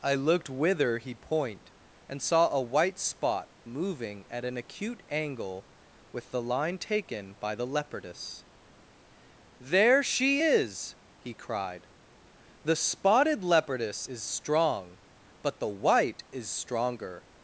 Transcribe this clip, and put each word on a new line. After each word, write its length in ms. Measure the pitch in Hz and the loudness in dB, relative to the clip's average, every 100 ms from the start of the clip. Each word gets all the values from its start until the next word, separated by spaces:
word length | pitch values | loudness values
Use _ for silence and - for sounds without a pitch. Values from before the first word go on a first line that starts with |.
I 140 | 139 | 0
looked 340 | 139 143 175 - | 2 2 2 0
whither 480 | 131 165 180 127 117 | 0 2 4 2 2
he 160 | 127 | -4
point, 580 | 117 - 156 131 98 - - - - - | -12 -2 -2 -2 -6 -18 -20 -20 -20 -12
and 140 | 139 | -8
saw 280 | - 165 170 | 2 4 4
a 120 | 139 | 2
white 360 | 120 139 185 190 | 2 2 2 0
spot 540 | - - 135 101 - - | -6 -2 0 0 -4 -18
moving 640 | 117 127 196 147 110 101 - | -12 -4 -4 -4 -8 -8 -8
at 140 | 120 | -6
an 140 | 123 123 | -4 -6
acute 460 | - - 214 233 - | -10 -8 -8 -8 -6
angle 600 | 151 151 123 98 92 - - - - - | -4 -4 -6 -6 -8 -12 -20 -20 -20 -10
with 200 | 123 - | -10 -6
the 100 | 127 | -6
line 360 | 120 127 160 180 | -2 0 0 -4
taken 600 | - 214 - 110 98 98 | -2 -2 -2 -8 -8 -6
by 160 | 107 | -4
the 120 | 107 127 | -2 -2
leopardess. 760 | 147 147 107 90 - - - - - - - - - - - - - - - | -2 -4 -10 -10 -12 -14 -16 -20 -20 -20 -20 -20 -20 -20 -20 -20 -20 -20 -20
"There 420 | 127 180 226 269 | 0 4 6 6
she 420 | 262 - 269 277 | 4 2 2 4
is!" 540 | 320 240 120 95 - - - - | 4 4 2 -6 -14 -16 -20 -14
he 180 | 123 | -12
cried. 540 | 113 - 107 95 90 - - - - - - - - | -12 -6 -4 -4 -8 -16 -20 -20 -20 -20 -20 -20 -8
"The 140 | 151 160 | -2 0
spotted 680 | - - - 233 294 277 | -2 2 4 6 4 2
leopardess 640 | 180 165 156 127 110 101 | 4 4 4 -4 -2 -4
is 220 | - 120 | -10 -10
strong, 760 | - - - 156 165 113 90 90 - - - - | -8 -8 0 2 2 0 -6 -20 -20 -20 -20 -4
but 180 | 143 - | -4 -2
the 80 | 113 | -4
white 560 | 101 135 247 147 - - | 0 4 4 2 -4 -12
is 180 | 135 107 | -10 -8
stronger!" 760 | - - 120 123 120 98 87 - - | -8 -4 -2 -2 -4 -10 -12 -18 -20